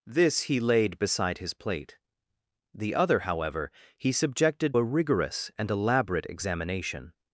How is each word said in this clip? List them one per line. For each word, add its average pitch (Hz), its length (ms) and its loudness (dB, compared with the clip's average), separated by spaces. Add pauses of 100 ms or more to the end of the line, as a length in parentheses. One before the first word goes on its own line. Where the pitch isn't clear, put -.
This 143 380 2
he 135 160 0
laid 117 400 4
beside 95 400 0
his 90 140 -8
plate. 82 440 -6 (760)
The 107 220 -4
other, 165 240 4
however, 80 520 -4 (260)
he 131 140 0
subjected 151 640 0
a 120 60 6
rigorous 123 760 0
and 107 100 -2
elaborate 104 580 0
examination. 85 880 -6 (200)